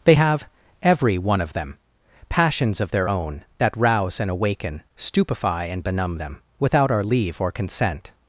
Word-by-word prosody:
They 165 Hz, -, +9 dB
have 150 Hz, -1 st, +3 dB, 0.4 s
every 140 Hz, -, +4 dB
one 100 Hz, 0 st, +1 dB
of 80 Hz, -2 st, -6 dB
them -, -, -7 dB, 0.5 s
passions 145 Hz, -, +2 dB
of 100 Hz, -6 st, -3 dB
their 95 Hz, -1 st, +1 dB
own, 80 Hz, -7 st, -4 dB
that -, -, +1 dB
rouse 110 Hz, -5 st, +2 dB
and 105 Hz, -4 st, -2 dB
awaken, 90 Hz, -5 st, -3 dB
stupefy 85 Hz, -, -1 dB
and 90 Hz, 0 st, -5 dB
benumb 95 Hz, -1 st, -3 dB
them, 80 Hz, +1 st, -10 dB, 0.2 s
without 135 Hz, 0 st, +3 dB
our 105 Hz, -3 st, +2 dB
leave 105 Hz, -6 st, -1 dB
or -, -, -1 dB
consent. -, -, -2 dB
100 Hz, 165 wpm, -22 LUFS, 90-130 Hz, 0.5 s, They